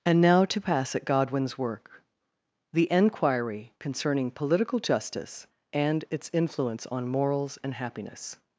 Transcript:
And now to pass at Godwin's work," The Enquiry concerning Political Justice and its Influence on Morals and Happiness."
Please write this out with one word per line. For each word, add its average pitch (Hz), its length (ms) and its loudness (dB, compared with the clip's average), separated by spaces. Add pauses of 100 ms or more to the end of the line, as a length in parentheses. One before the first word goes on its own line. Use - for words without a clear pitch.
And 170 140 6
now 175 260 8
to 202 140 -4
pass 139 360 -2
at - 100 -4
Godwin's 135 520 0
work," 117 460 -8 (720)
The 165 180 2
Enquiry 127 880 0
concerning 139 520 -2
Political 175 480 0
Justice - 680 -4 (240)
and 151 380 0
its - 240 -8
Influence 143 540 -2
on 123 200 -6
Morals 139 540 -2
and 135 140 -6
Happiness." 110 600 -10 (200)